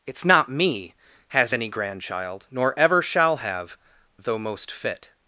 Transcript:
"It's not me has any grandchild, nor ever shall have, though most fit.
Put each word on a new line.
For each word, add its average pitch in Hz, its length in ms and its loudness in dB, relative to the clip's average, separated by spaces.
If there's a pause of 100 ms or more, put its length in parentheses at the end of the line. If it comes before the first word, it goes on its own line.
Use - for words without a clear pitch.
"It's - 200 -10
not 180 240 6
me 131 460 -2 (340)
has 127 240 2
any 117 180 -2
grandchild, 98 800 -6
nor 127 280 0
ever 165 240 6
shall 160 360 2
have, 92 400 -6 (400)
though 113 220 -4
most 110 320 -6
fit. - 400 -8 (160)